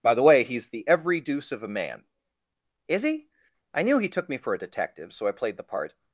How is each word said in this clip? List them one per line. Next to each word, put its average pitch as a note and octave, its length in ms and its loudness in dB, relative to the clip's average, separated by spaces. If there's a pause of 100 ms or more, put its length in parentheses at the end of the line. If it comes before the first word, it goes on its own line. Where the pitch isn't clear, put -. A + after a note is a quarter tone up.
By A#2+ 120 6
the B2 80 2
way, C#3+ 200 8
he's A#2+ 260 -6
the A2 180 -8
every E3+ 340 2
deuce C#3+ 320 -6
of A2 100 -8
a G#2+ 60 -8
man, E2 360 -6 (840)
is F#3+ 140 0
he? D4+ 260 -4 (460)
I D3 80 -2
knew C4 160 2
he G#3 100 0
took F3+ 200 -4
me C3+ 100 -4
for A2 160 -2
a F2+ 40 -2
detective, F2+ 540 -8
so G#2 160 -2
I G2+ 40 0
played G#2+ 240 -4
the - 80 -14
part. D#2 300 -6 (200)